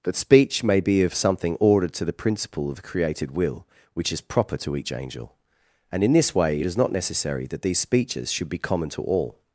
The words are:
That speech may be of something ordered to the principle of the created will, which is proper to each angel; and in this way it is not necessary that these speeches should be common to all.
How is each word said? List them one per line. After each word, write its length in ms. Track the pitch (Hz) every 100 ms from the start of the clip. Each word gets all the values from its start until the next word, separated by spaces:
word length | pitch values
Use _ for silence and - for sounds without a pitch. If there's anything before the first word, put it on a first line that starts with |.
That 120 | -
speech 480 | - - 135 139 -
may 160 | 113 98
be 240 | 92 98
of 100 | 90
something 420 | - 101 92 85 82
ordered 340 | 107 101 87
to 120 | -
the 80 | 82
principle 580 | - 113 107 - - 71
of 80 | 69
the 40 |
created 500 | - 92 82 78 69
will, 340 | 73 85 64 - _ _
which 200 | - 85
is 80 | 80
proper 360 | _ - 107 73
to 200 | - 71
each 160 | -
angel; 420 | 60 65 62 57 _ _ _ _ _ _
and 120 | 92
in 100 | 107
this 200 | 160 156
way 280 | 95 80 76
it 80 | 85
is 100 | 90
not 160 | 127
necessary 540 | 95 - 82 78 67 65
that 160 | 80
these 160 | 95 90
speeches 520 | - 123 117 - 60
should 200 | - 80
be 80 | 82
common 320 | - 90 78
to 120 | -
all. 360 | - 92 64 - _